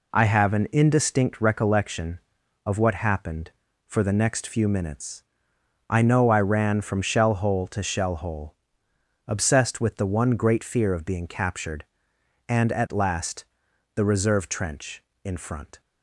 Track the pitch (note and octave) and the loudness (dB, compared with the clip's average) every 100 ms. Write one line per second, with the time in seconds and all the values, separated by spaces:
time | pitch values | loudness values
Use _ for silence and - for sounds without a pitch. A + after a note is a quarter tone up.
0 | _ A2 A2 A2 G2+ G#2 G#2 D3 D3+ D3 | _ 2 4 4 4 2 0 4 4 4
1 | - - B2+ - A2 G#2+ G#2+ G#2 - - | 2 0 0 2 0 2 2 2 0 -6
2 | E2+ F2 _ _ _ _ - G2+ A2+ G2 | -8 -8 _ _ _ _ -4 2 2 2
3 | A2 G2 - D#2+ E2 _ _ _ _ A2 | -2 -2 -4 -8 -10 _ _ _ _ 0
4 | G2 G2+ A2+ - - A2+ G#2 G2+ E2 D2 | 2 2 2 -2 -6 0 2 0 -2 -8
5 | - - _ _ _ _ _ _ _ A2+ | -12 -16 _ _ _ _ _ _ _ 2
6 | A#2 B2+ B2 G#2+ G2 G#2+ G#2+ G#2 - G2 | 4 4 4 4 4 2 2 0 -2 -4
7 | - A#2 A2 G2 G#2 F#2+ F2+ - F#2 - | 0 2 2 2 0 -2 -4 -6 -6 -2
8 | F#2 E2+ F2+ D2+ D2+ _ _ _ _ _ | -2 -4 -8 -8 -12 _ _ _ _ _
9 | _ _ - G#2+ - C3+ B2 - A2+ - | _ _ -8 -4 2 2 2 -2 -4 0
10 | G2+ G#2+ B2 A2+ A2+ A2+ - B2 G#2 F2+ | -2 2 0 2 2 0 -2 -2 0 -2
11 | D#2 F2+ E2+ - F#2 - - D2+ - _ | -4 -6 -6 -4 -6 -4 -10 -10 -14 _
12 | _ _ _ _ - A#2 A#2 - A#2+ G2+ | _ _ _ _ -4 0 0 0 -2 0
13 | F#2+ E2+ - - - _ _ _ _ - | 0 0 -6 -12 -18 _ _ _ _ -2
14 | G#2 G2+ G#2+ G#2 - - F2 D2+ - - | 0 2 2 0 -2 -8 -6 -8 -14 -18
15 | _ _ G2+ F2+ - D2+ D2 - _ _ | _ _ -10 -8 -8 -12 -12 -20 _ _